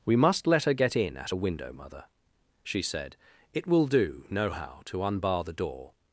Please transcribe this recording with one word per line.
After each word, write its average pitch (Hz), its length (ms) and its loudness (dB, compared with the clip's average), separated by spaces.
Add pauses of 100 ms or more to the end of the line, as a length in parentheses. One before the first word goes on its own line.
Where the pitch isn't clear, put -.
"We 113 100 4
must 160 320 4
let 165 160 4
her 147 100 2
get 131 220 2
in 87 220 0
at 69 160 -6
a 92 40 -2
window, 82 380 -4
mother," 69 320 -14 (580)
she - 180 -2
said. 73 360 -8 (360)
"It - 140 -4
will 165 200 4
do, 98 420 2
nohow, 82 560 -4
to 92 180 -4
unbar 95 400 0
the 85 100 -8
door." 69 400 -6 (200)